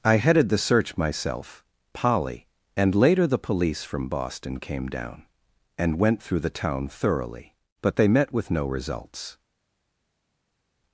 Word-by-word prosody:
"I 110 -1 +6
headed 160 +6 +5
the 105 - +3
search - - +2
myself, - - -4 0.3
Polly; 60 -2 -1 0.3
and 95 -1 +3
later 175 - +6
the 130 -4 +1
police 90 -9 -2
from 65 -2 -6
Boston 65 0 -6
came 65 0 -6
down, 65 -3 -9 0.5
and 85 -1 0
went 110 +2 +3
through - - -2
the - - -2
town 70 +1 -4
thoroughly. - - -4 0.3
But - - 0
they 110 - +6
met 135 +7 +4
with 115 -5 -2
no 80 -5 -1
results." 65 -2 -7
85 Hz, 145 wpm, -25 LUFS, 65-110 Hz, 0.5 s, I